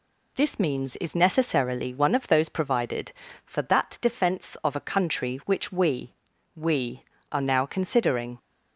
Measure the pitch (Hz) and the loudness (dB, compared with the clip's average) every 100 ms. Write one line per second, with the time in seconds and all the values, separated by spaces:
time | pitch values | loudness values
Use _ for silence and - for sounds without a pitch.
0 | _ _ _ - 294 - 165 139 135 - | _ _ _ 0 0 2 0 0 -4 -4
1 | 165 170 185 - - 151 127 127 127 127 | -4 2 4 4 2 2 0 -2 -6 0
2 | 147 247 - 156 160 - 139 123 120 - | 2 2 2 2 2 -2 0 0 0 -4
3 | - - - - _ - 131 - - - | -6 -14 -20 -20 _ -6 0 0 0 -2
4 | 233 - 175 185 - - 151 143 - 196 | -2 2 0 0 -6 -2 -2 -2 -2 -2
5 | 175 - 123 131 - 196 - 180 175 127 | 0 -2 -4 -4 -2 -2 -2 0 2 0
6 | 123 _ _ _ _ 156 160 147 123 123 | -8 _ _ _ _ -6 -2 0 -2 -6
7 | _ _ _ 143 135 131 135 - 185 240 | _ _ _ -4 2 0 0 -2 2 2
8 | 175 123 120 123 _ _ _ | 2 0 -4 -12 _ _ _